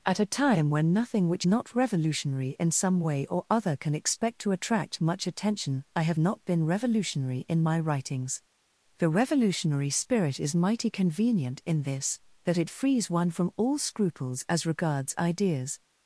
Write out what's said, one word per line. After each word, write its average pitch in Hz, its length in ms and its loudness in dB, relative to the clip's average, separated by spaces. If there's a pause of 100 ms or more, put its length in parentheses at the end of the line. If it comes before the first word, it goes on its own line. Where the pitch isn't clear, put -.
At 185 160 2
a 214 60 4
time 196 460 2
when 156 220 2
nothing 208 360 2
which 180 180 -2
not 226 280 0
revolutionary 156 840 0
in 165 120 2
some 185 300 2
way 143 240 0
or 175 240 -4
other 202 260 0
can 147 200 -2
expect - 460 -2
to 202 100 -2
attract 190 500 -2
much 170 260 0
attention 165 560 -4 (140)
I 170 60 2
have 160 160 2
not 165 280 0
been 165 220 0
revolutionary 170 800 -2
in 165 160 2
my 160 160 2
writings. 135 640 -4 (560)
The 170 100 2
revolutionary 170 800 2
spirit 165 500 0
is 151 160 -2
mighty 208 340 0
convenient 180 760 0
in 156 200 0
this, 135 340 -4 (240)
that 175 160 0
it 165 100 0
frees 269 400 0
one 170 220 2
from 175 260 -2
all 262 220 0
scruples 135 680 -4
as 170 180 0
regards 151 520 -2
ideas. 170 600 -2 (260)